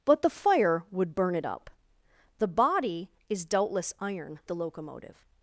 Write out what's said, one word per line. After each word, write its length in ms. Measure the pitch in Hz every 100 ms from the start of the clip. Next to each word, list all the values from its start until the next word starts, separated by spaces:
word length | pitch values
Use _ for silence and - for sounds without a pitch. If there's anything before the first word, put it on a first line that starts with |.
"But 160 | - 294
the 80 | 330
fire 560 | - 403 370 190 165 170
would 240 | 185 180
burn 200 | 156 185
it 100 | 175
up...." 240 | 131 - - - _ _ _ _ _ _
"The 80 | 208
body 640 | 165 269 381 247 170 190 _ _
is 160 | 202
doubtless 480 | 165 196 202 196 170 -
iron, 400 | 196 190 147 151 -
the 100 | 175
locomotive." 680 | 165 160 156 123 - - _ _